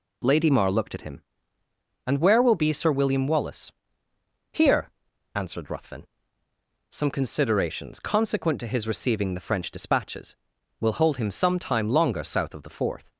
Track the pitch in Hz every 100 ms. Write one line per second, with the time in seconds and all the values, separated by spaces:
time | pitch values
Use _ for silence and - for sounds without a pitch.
0 | _ _ 123 151 156 131 95 101 - -
1 | 85 71 _ _ _ _ _ _ _ _
2 | - 139 175 226 254 196 151 151 165 135
3 | 139 135 135 156 82 - - _ _ _
4 | _ _ _ _ _ - 320 117 - _
5 | _ _ _ 104 92 87 73 82 - 69
6 | - _ _ _ _ _ _ _ _ -
7 | 147 139 127 - 123 104 85 - 67 -
8 | - 214 226 208 165 127 113 127 110 104
9 | 131 104 98 90 - 101 - - - 135
10 | - - - - _ _ _ _ 113 104
11 | 160 135 107 - 180 180 - 120 107 139
12 | 160 92 82 101 80 78 71 - 120 57
13 | -